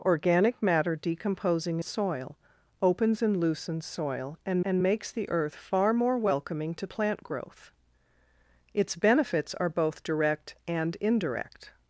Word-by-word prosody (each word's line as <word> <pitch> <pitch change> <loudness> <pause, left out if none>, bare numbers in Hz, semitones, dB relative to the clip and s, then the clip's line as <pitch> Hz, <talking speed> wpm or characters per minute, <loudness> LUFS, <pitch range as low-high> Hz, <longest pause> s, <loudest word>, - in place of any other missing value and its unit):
Organic 180 +6 +4
matter 170 -3 +3
decomposing 170 0 -1
soil 165 - -4 0.4
opens 220 +5 +3
and 210 -3 +3
loosens 165 -1 -2
soil 145 -1 -5
and 180 -2 +1
and 185 -1 +1
makes 195 +4 +1
the 220 -3 -5
earth 155 -3 0
far 195 +9 +1
more 245 +2 +3
welcoming 160 - -1
to 195 - -7
plant 210 0 -2
growth. - - -9 1.0
Its 200 -4 0
benefits 210 - +3
are 175 -1 0
both 160 -1 -1
direct 155 -1 0
and 165 +1 -1
indirect. 210 -4 -2
175 Hz, 130 wpm, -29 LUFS, 160-205 Hz, 1.0 s, Organic